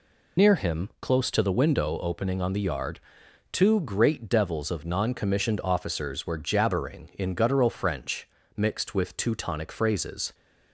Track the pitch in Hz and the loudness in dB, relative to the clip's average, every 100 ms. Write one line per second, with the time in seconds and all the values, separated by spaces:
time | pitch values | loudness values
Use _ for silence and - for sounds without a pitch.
0 | _ _ _ - 208 202 90 80 95 _ | _ _ _ 4 6 6 2 -2 -4 _
1 | - 131 - - 98 95 156 135 76 82 | 0 2 2 2 2 4 2 2 0 -2
2 | 87 85 95 92 92 98 98 67 69 87 | -2 -2 -2 0 0 0 -2 -2 -4 -8
3 | - - - _ _ - 202 220 135 101 | -16 -20 -20 _ _ 2 4 4 0 4
4 | 123 151 110 113 92 78 73 85 80 87 | 4 2 0 2 2 -2 -4 -6 -2 0
5 | 113 123 101 101 - 107 95 90 98 - | 0 -2 -2 0 0 -2 0 -2 -2 -6
6 | 71 67 - 80 76 101 113 87 67 - | -6 -6 -6 -6 0 0 2 0 -4 -10
7 | 78 - 95 87 117 135 120 - 92 71 | -16 -4 -4 0 2 4 2 2 -2 -2
8 | - - - _ _ - 107 - - 98 | -6 -10 -10 _ _ -2 -2 -2 -4 -2
9 | 90 - 120 110 - 76 80 - 110 101 | -2 -2 -4 -2 -4 -4 -6 -2 0 0
10 | - - - - _ _ _ | -4 -8 -10 -10 _ _ _